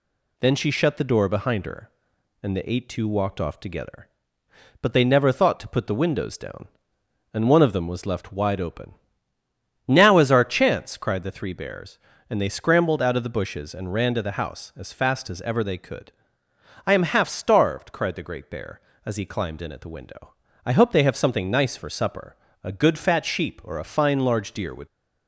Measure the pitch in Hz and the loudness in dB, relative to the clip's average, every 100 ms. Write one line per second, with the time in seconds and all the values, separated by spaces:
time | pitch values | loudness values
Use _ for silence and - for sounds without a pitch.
0 | _ _ _ _ 127 139 151 - 151 - | _ _ _ _ 0 2 -2 2 0 0
1 | 127 113 98 101 131 110 87 - 110 _ | 0 2 2 0 -2 -4 -4 -12 -18 _
2 | _ _ _ _ 104 92 - 120 - - | _ _ _ _ -4 -4 -2 -4 -4 -4
3 | 107 104 95 - 78 - 98 82 60 - | -2 0 -2 -4 -6 -6 -10 -10 -10 -14
4 | - _ _ _ _ _ - _ 123 131 | -20 _ _ _ _ _ -20 _ 0 2
5 | 123 139 135 127 180 - - - - 107 | 6 6 4 4 2 2 -4 -4 -2 -2
6 | 170 117 58 - - - - _ _ _ | 0 -2 -4 -8 -12 -14 -18 _ _ _
7 | _ _ _ 113 113 160 139 92 85 90 | _ _ _ -2 4 6 6 2 -4 -6
8 | 98 90 - 95 104 98 85 - - - | -4 -6 -6 -2 -2 0 -6 -8 -20 -20
9 | _ _ _ _ _ _ _ _ - 143 | _ _ _ _ _ _ _ _ 2 6
10 | 208 185 135 127 120 - 262 107 - - | 8 8 6 4 4 2 2 2 -6 -8
11 | - 95 92 - 98 85 71 50 - - | -4 -4 -4 -8 -8 -8 -10 -12 -16 -20
12 | _ _ _ 107 98 - - 170 170 156 | _ _ _ -2 -2 -2 2 2 2 0
13 | 127 123 120 113 95 85 73 85 92 104 | 0 0 -2 -4 -4 -6 -10 -10 -4 -2
14 | 123 117 101 95 90 - - - 113 - | 0 0 -4 -4 -6 -8 -16 -14 -16 -2
15 | 131 131 - 90 110 113 101 90 - - | -2 -2 -6 -8 -4 -4 -4 -6 -10 -14
16 | - _ _ _ _ _ _ - - 196 | -14 _ _ _ _ _ _ -10 2 2
17 | 175 233 180 - - 208 104 67 - - | 4 0 0 -4 4 4 4 -2 -14 -4
18 | 101 90 85 78 - 76 50 - _ _ | -4 -4 -10 -10 -10 -12 -12 -18 _ _
19 | - 104 92 - 87 78 82 69 85 80 | -8 -6 -6 -4 -6 -6 -10 -10 -12 -14
20 | 64 - - _ _ _ - 131 240 165 | -14 -20 -20 _ _ _ 0 4 4 4
21 | 139 - 139 113 92 123 131 - 76 - | 2 2 0 0 0 0 0 -4 -10 -4
22 | 110 - - _ _ _ 98 98 156 160 | -4 -4 -18 _ _ _ -10 2 2 2
23 | - 165 - - 151 - - 80 80 - | 0 0 -2 -4 -6 -6 -10 -10 -6 0
24 | 147 139 127 117 101 - 85 64 73 _ | 0 2 0 0 -4 -8 -8 -10 -16 _
25 | _ _ | _ _